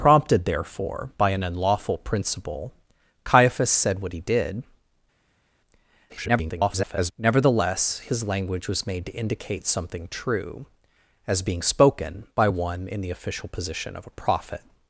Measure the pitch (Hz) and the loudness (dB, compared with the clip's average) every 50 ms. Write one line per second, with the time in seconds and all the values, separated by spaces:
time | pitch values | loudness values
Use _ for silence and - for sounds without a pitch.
0 | - 147 151 151 147 - 127 98 87 - 82 73 82 - - - - - - - | 8 8 6 6 6 4 2 2 2 0 -4 -4 -6 -8 -8 -8 -6 -6 -6 -8
1 | - 135 - - 104 98 98 95 92 90 87 90 90 95 104 - - - 92 - | -10 -10 0 0 2 2 2 0 -2 -4 -4 0 2 2 2 0 0 -4 -4 -4
2 | _ - - 101 98 - - 95 - 80 76 71 82 135 _ _ _ _ _ _ | _ -2 -2 -2 -2 -4 -6 -6 -8 -8 -8 -8 -10 -12 _ _ _ _ _ _
3 | _ _ _ _ _ - - 127 123 127 - - 131 - - - - 107 95 98 | _ _ _ _ _ 6 8 8 8 8 6 2 0 2 2 2 2 0 0 -2
4 | 98 87 87 82 - - 113 120 85 73 95 123 - _ _ _ _ _ _ _ | -4 -6 -8 -6 -2 0 0 0 0 -2 -6 -8 -10 _ _ _ _ _ _ _
5 | _ _ _ _ _ _ _ _ _ _ _ _ _ _ _ _ _ _ _ _ | _ _ _ _ _ _ _ _ _ _ _ _ _ _ _ _ _ _ _ _
6 | _ _ - - - - 120 117 80 80 90 85 98 101 - 95 98 - - 92 | _ _ -14 -10 -2 0 0 0 0 -4 0 0 0 0 2 0 -2 0 0 -2
7 | 90 85 _ - 113 113 117 135 135 139 120 110 90 90 95 - - - - - | -2 -2 _ 0 2 4 4 6 4 6 4 4 2 0 0 -2 -2 -4 -4 -8
8 | - - 127 117 113 101 98 98 95 92 92 90 - - 98 - - 98 92 90 | -6 -4 -4 -4 -2 -2 -2 -2 -2 -2 -4 -4 -4 -4 -4 -4 -4 -4 -6 -6
9 | 87 - - 117 113 104 110 - - - 104 87 - - - 92 87 - - 87 | -6 -8 -8 -6 -4 -4 -4 -6 -4 -8 -8 -4 -4 -4 -4 -4 -4 -6 -8 -10
10 | 82 - - - - 131 117 98 - - - - 143 _ _ _ _ _ _ _ | -10 -10 -12 -8 -4 -2 -2 -2 -4 -6 -12 -14 -16 _ _ _ _ _ _ _
11 | _ _ _ _ _ - 98 90 95 - 90 87 - - - - 139 139 - - | _ _ _ _ _ -2 -2 -2 0 -2 -4 -2 -2 -2 4 6 6 6 6 2
12 | 82 78 78 - 110 _ _ - 110 104 95 87 87 87 90 87 92 95 107 104 | -8 -8 -8 -12 -16 _ _ 2 2 2 2 0 -2 -4 -4 -6 -8 -8 -6 -6
13 | 92 90 87 - - 92 - - - 101 - - 87 85 78 - - - 92 87 | -6 -6 -8 -6 -8 -8 -8 -8 -10 -10 -8 -8 -6 -6 -6 -8 -8 -10 -10 -12
14 | - - _ - - - 92 - - - - - _ - _ _ _ | -14 -14 _ -4 0 0 0 0 -2 -10 -12 -14 _ -18 _ _ _